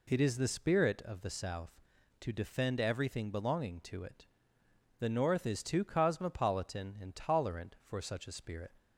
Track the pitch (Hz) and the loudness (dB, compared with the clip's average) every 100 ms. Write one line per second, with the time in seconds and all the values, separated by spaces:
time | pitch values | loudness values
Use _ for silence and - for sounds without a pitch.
0 | - 127 143 120 131 - - 190 139 - | 0 4 4 4 0 0 2 6 4 2
1 | - 98 95 - 92 85 82 - - _ | -6 -6 -6 -4 -4 -4 -6 -14 -20 _
2 | _ _ - 107 101 - 127 123 110 117 | _ _ -4 -2 -2 0 0 2 2 2
3 | 135 123 104 104 110 165 120 87 - 92 | 0 -2 -2 -2 0 0 -2 -6 -8 -8
4 | 90 - - _ _ _ _ _ _ _ | -8 -12 -20 _ _ _ _ _ _ _
5 | 117 117 143 180 117 101 - 165 202 165 | 0 2 2 2 0 -2 0 0 0 4
6 | 160 160 180 - 117 95 90 104 95 104 | 2 2 -6 2 2 2 -2 -6 -6 -8
7 | 95 - - 160 123 85 90 - - 101 | -10 -8 2 2 2 -4 -8 -14 -8 -6
8 | - 95 - - - 82 85 - _ | -6 -8 -8 -12 -10 -10 -10 -16 _